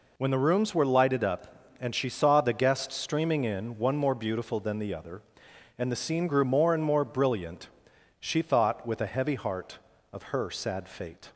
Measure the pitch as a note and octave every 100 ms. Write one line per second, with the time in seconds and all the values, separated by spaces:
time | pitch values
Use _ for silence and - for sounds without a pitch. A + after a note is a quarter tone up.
0 | _ _ C3+ C3+ C#3+ F#3+ G#3+ F3 C#3 B2+
1 | C3 B2+ G2+ F2+ - - - - A#2+ -
2 | B2+ - D3 D3 B2+ A2+ C3 C3+ - -
3 | - D3 E3 D#3 A#2+ G2 A2+ A2 B2 D3
4 | C#3+ B2 A2 A2+ A#2 A2 G#2 G#2+ G#2 E2
5 | E2 F#2 _ _ - - - - B2 A#2+
6 | - D#3+ F3 C#3+ C3 C3+ E3 E3 D#3 D3
7 | C3+ B2 C3+ A2 E2+ F2 - _ _ _
8 | _ _ - D#3+ D#3+ B2+ A2 A#2+ A#2+ A2+
9 | G2+ C3 C3 C3+ A2 F#2 - - _ _
10 | _ G2+ - C3+ G2 - A2+ F#2+ F2+ -
11 | F2 E2 -